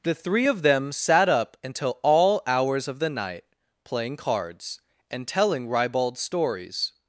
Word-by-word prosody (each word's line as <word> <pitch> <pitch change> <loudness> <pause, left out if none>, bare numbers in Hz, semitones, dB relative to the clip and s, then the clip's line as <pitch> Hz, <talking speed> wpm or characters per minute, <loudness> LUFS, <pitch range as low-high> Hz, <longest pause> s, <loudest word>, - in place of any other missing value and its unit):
The 165 0 0
three 205 - 0
of 280 - +1
them 140 -1 +3
sat 165 +7 +4
up - - +1
until 130 -1 -5
all 175 +8 +5
hours 130 +2 0
of 135 -1 -8
the 160 0 0
night 100 - -7 0.4
playing 120 +3 -5
cards 85 - -5 0.3
and 125 0 -9
telling 190 - 0
ribald 125 +1 -1
stories. 160 - -3
135 Hz, 150 wpm, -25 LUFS, 125-165 Hz, 0.4 s, all